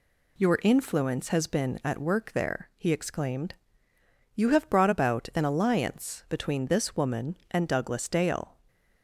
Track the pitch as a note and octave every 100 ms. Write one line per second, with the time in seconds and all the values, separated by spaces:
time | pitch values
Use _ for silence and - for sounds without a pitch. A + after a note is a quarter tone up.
0 | _ _ _ - F#3 E3+ G3+ C4 - D#3+
1 | C3+ B2+ - E3 D#3+ D#3 C3 A2+ C#3+ -
2 | D3 G#3 - - D2 - - _ F3+ D3+
3 | - - C#3 C3 D#3+ - _ _ _ _
4 | _ _ _ - A3+ D4+ - G3 G3 G3+
5 | C3 A#2 - E3 D3 D3 A3+ A3 A2+ -
6 | - - _ D#3 - C#3+ C3 F#3+ - -
7 | C3+ A2+ C3 - _ F3 E3+ C3 B2 A#2+
8 | - E3+ F3 - - _ _ _ _ _